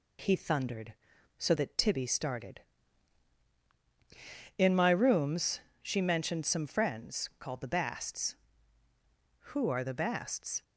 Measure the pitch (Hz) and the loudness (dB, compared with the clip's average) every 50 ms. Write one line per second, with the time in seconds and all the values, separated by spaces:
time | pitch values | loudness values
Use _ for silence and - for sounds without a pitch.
0 | _ _ _ - - - 190 - - - 160 143 131 120 123 110 110 110 - _ | _ _ _ -6 2 2 2 2 2 0 0 0 0 -4 -6 -8 -10 -12 -16 _
1 | _ _ _ _ _ _ _ _ - - 170 131 143 - _ - - - 165 139 | _ _ _ _ _ _ _ _ 0 0 2 2 2 -2 _ 0 2 2 2 0
2 | 127 120 - - - 143 127 117 113 117 113 - - _ _ _ _ _ _ _ | -2 -2 -4 -4 -2 -4 -4 -6 -8 -12 -16 -16 -20 _ _ _ _ _ _ _
3 | _ _ _ _ _ _ _ _ _ _ _ _ _ _ _ _ _ _ _ _ | _ _ _ _ _ _ _ _ _ _ _ _ _ _ _ _ _ _ _ _
4 | _ _ - - - - - - - - _ - 190 185 185 185 180 180 180 175 | _ _ -20 -20 -18 -18 -16 -18 -18 -14 _ 4 4 6 6 6 6 6 6 6
5 | 233 269 226 170 143 143 156 175 - - - - - _ _ _ _ - - 202 | 6 6 6 6 4 2 0 -2 -2 -4 -4 -6 -10 _ _ _ _ -4 -2 0
6 | 185 180 170 165 160 - 175 165 151 - - 165 151 139 - 214 220 175 117 110 | 2 2 2 0 0 -2 -4 -2 -2 -2 -2 -2 -2 -2 0 0 0 0 -2 -6
7 | 113 135 - - - - _ _ - 143 127 127 - 123 170 180 156 120 - - | -10 -10 -8 -8 -8 -8 _ _ -10 -10 -8 -8 -6 -2 -2 -2 -2 -2 -4 -6
8 | - - - - - - - _ _ _ _ _ _ _ _ _ _ _ _ _ | -10 -10 -8 -6 -6 -6 -6 _ _ _ _ _ _ _ _ _ _ _ _ _
9 | _ _ _ _ _ _ _ _ _ - - 285 262 170 127 127 127 131 127 131 | _ _ _ _ _ _ _ _ _ -8 -4 -2 0 0 0 0 -2 -4 -2 -2
10 | 165 220 233 135 - - - - - - - - _ _ _ | -2 -2 -2 -4 -6 -8 -10 -10 -8 -10 -10 -10 _ _ _